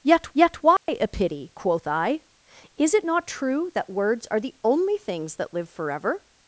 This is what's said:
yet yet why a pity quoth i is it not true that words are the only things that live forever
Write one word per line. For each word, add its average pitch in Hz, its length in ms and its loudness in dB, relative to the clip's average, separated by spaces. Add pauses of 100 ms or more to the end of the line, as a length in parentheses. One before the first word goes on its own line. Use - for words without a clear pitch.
yet 330 300 2
yet 330 300 2
why 330 380 4
a 214 80 2
pity 165 460 -4
quoth 165 340 0
i 175 340 0 (540)
is 311 180 2
it 427 100 2
not 330 220 -2
true 285 480 -2
that - 140 -4
words 202 420 -2
are 214 100 0
the 254 220 -8
only 359 340 2
things 160 400 -8
that - 160 -6
live 170 160 -6
forever 156 560 -6 (220)